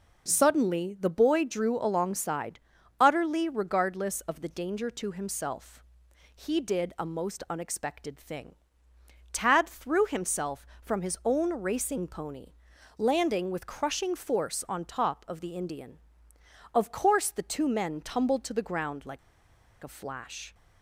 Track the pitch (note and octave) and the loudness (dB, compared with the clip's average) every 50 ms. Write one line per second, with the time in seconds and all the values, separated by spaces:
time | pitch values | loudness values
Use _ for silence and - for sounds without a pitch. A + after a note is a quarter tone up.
0 | _ _ _ _ _ - - - C#4 D4 D4+ D#4 A#3+ F#3 F3 E3+ F3 F#3+ G3+ G3 | _ _ _ _ _ -2 4 6 6 6 6 4 2 2 2 0 -2 -4 -6 -2
1 | F#3+ F3+ E3 G#3+ A3+ C4 D4 E4 D#4+ B3 - G#3+ A3 A3+ A#3+ A#3+ - G#3+ G3 F3 | -2 -2 6 6 6 8 8 4 2 0 -2 0 0 2 2 2 0 0 2 2
2 | F3 F#3 G3 - - F3+ D3+ C#3+ A#2+ A2 D#3 - _ _ _ _ _ - _ _ | 2 0 -2 -4 -2 -2 -2 -2 -4 -6 -10 -16 _ _ _ _ _ -20 _ _
3 | B3+ C#4 D4 E4+ E4+ D#4+ D4+ E4 E4 E4 C#4 A3 G3 F3+ - F#3 F3+ F#3+ F#3 F#3 | 6 8 8 6 0 0 0 0 -2 -2 -2 -2 -2 2 2 2 2 2 0 -2
4 | G3 G3 F#3+ - - - D#3+ - D#3+ D3+ - F#3 F3 F3+ G3+ G#3 A#3 A#3+ A#3 - | -4 -4 -4 -4 -6 -8 -8 -6 -8 -8 -6 -4 -4 -4 -4 -4 -4 -6 -6 -6
5 | A3 G3+ F3 F#3 G3 G3 - - D#3+ C#3+ B2 - - - - - - - - - | -6 -6 -6 -6 -6 -6 -6 -4 -4 -4 -4 -6 -10 -20 -20 -20 -20 -20 -20 -20
6 | _ _ _ _ - - _ - - - D#4 E4 C4 G3+ G3 F3 F3 F3+ - - | _ _ _ _ -20 -20 _ -14 -4 -2 -2 0 0 0 0 0 0 -2 -4 -8
7 | D#3 E3 E3 D#3+ F3 G3+ - - - - F3 E3 E3+ - - - - D3 - - | -6 -6 -4 -4 -4 -4 -6 -8 -8 -6 -6 -6 -4 -6 -6 -6 -6 -8 -8 -8
8 | - D3+ C#3 - - - D#3+ C#3+ - - - _ _ _ _ _ _ _ - - | -12 -12 -12 -12 -12 -10 -10 -10 -10 -14 -20 _ _ _ _ _ _ _ -20 -20
9 | - - - - - - - - G#3+ A#3+ C4+ D#4 E4+ - - - - A#3+ D#4 F#4 | -20 -20 -20 -20 -18 -8 -6 0 4 6 6 6 4 2 -8 -14 -4 0 2 2
10 | - - C#4+ F#3+ F3+ - - - D3 C#3+ C#3 - - - - - - - A3+ G3 | 2 2 0 -4 -2 -2 -2 -2 -2 -4 -6 -8 -14 -20 -20 -20 -4 -4 -2 -2
11 | F3 F#3 - - - A#3 B3+ D4+ E4+ F4 F4 B3 F#3 F#3 A3 B3+ - - C#4+ C4 | -2 -4 -6 -2 0 0 2 2 2 0 -2 -2 -2 -2 -2 -2 -2 -4 -4 -4
12 | F3+ D#3+ - - D#3 D3+ C#3+ C3 - - - - - - - - - - - - | -4 -6 -6 -10 -10 -8 -10 -12 -16 -18 -20 -20 -20 -20 -20 -20 -20 -20 -6 0
13 | G#3+ A#3 C#4+ E4+ F4 D#4+ A3 F3+ F3+ F#3+ F#3 F3 - - - - - D4 - - | 2 4 4 4 2 2 2 0 0 -2 -4 -4 -6 -8 -6 -2 -2 -2 -2 -2
14 | G4 F#4 F4+ - - - C4 G3 D#3 - - - - - F#3 F3 E3+ - - - | -2 -2 -2 -4 -2 0 0 0 0 -2 -4 -8 -6 -4 -6 -6 -6 -6 -2 0
15 | A#3+ E3+ C#3+ - - - F3 E3 F3 F3 E3+ F3+ F3+ E3+ D#3 C#3 C3 A#2 - - | 0 0 0 -4 -10 -12 -10 -8 -8 -8 -6 -6 -6 -6 -6 -10 -12 -16 -18 -20
16 | - - _ _ - - - _ - - - - - - - A#3 G#3+ - - - | -20 -20 _ _ -20 -20 -20 _ -20 -20 -20 -20 -20 0 0 0 0 0 -4 2
17 | - G4 G#4 G#4 - - - - G3 - - - D#4 C#4+ A3+ G#3+ F#3+ E3 D3+ D#3 | 4 6 6 6 2 0 -4 -6 -6 -6 -2 0 2 2 2 2 0 -2 -4 -6
18 | - - - B3 B3+ B3 C4+ B3+ - - A3+ G#3+ G#3 - F3+ E3 D#3 D3 C#3+ C#3+ | -8 -4 0 2 4 4 2 0 0 -2 -4 -4 -2 -2 -2 -2 -2 -2 -4 -6
19 | - C3+ C#3 - _ - _ _ _ _ - _ _ _ _ _ - C#3+ - - | -10 -12 -14 -14 _ -20 _ _ _ _ -20 _ _ _ _ _ -16 -16 -14 -12
20 | - C3+ C3+ B2+ A2 - - - - - - _ - - _ _ | -10 -10 -10 -10 -12 -12 -14 -14 -14 -16 -18 _ -20 -20 _ _